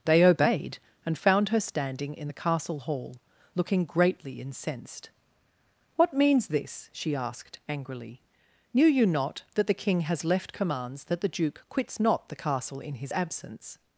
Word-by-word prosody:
They 160 +2 +7
obeyed, 180 -2 +5 0.3
and 165 -1 -1
found 195 +3 +4
her 225 0 +3
standing 145 - -4
in 150 -1 -8
the 145 - -6
Castle 165 0 -1
hall, 130 -2 -6 0.4
looking 180 0 +1
greatly 170 -4 +1
incensed. 135 0 -8 0.9
"What 335 0 +5
means 280 -3 +4
this?" 150 -2 -4
she 155 -3 -3
asked, 120 -2 -7
angrily. 130 -5 -8 0.5
"Knew 295 +6 +8
you 265 -7 +6
not 145 -6 -1
that 210 0 +1
the 205 - +4
King 185 -3 0
has 165 0 -1
left 180 +3 0
commands 140 -7 -4
that 175 0 -2
the 200 - +1
Duke 155 -2 -3
quits 265 - -3
not 225 +1 +2
the 155 - -10
Castle 135 -1 -3
in 145 -1 -8
his 140 +3 -8
absence?" 180 -2 -5
160 Hz, 165 wpm, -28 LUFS, 140-195 Hz, 0.9 s, Knew